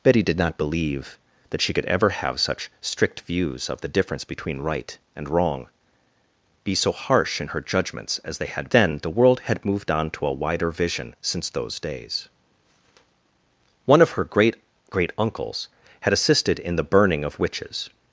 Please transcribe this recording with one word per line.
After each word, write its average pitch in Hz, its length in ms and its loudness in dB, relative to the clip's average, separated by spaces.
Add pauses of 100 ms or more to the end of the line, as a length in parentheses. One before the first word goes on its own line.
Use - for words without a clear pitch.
Betty 104 200 6
did 80 140 0
not 82 200 0
believe 76 600 -4 (340)
that 117 100 -4
she - 120 -2
could - 120 0
ever 98 240 2
have 69 300 -4
such - 400 -4
strict - 420 -2
views 82 480 -4
of 65 120 -6
the - 60 -8
difference 76 360 -2
between 69 380 -8
right 76 360 -4 (180)
and 76 140 -8
wrong, 76 380 0 (960)
be 95 120 -2
so - 160 0
harsh - 500 0
in 73 80 -8
her 76 120 -4
judgments - 640 -4
as - 140 -8
they 87 80 -4
had 71 260 -8
then 87 320 4
the 85 80 -4
world 127 360 4
had - 200 -2
moved 98 240 -2
on 78 220 0
to - 140 -6
a 71 60 0
wider 82 380 -2
vision 82 500 -4
since - 300 -6
those 60 300 -6
days. 64 480 -8 (1600)
One 151 160 8
of 156 100 6
her 92 120 -2
great, 107 320 4 (340)
great 90 280 -2
uncles 69 500 -4 (340)
had 98 120 4
assisted - 460 2
in 87 160 -4
the 80 80 0
burning 90 400 4
of 71 160 -6
witches. - 500 -4 (240)